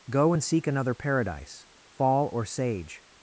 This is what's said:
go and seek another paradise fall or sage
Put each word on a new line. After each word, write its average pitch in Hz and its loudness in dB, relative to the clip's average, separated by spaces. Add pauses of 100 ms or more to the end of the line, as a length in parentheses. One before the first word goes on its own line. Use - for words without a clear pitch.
go 143 4
and 170 2
seek 160 2
another 135 0
paradise 104 -4 (220)
fall 135 2
or 113 -2
sage 104 -6 (200)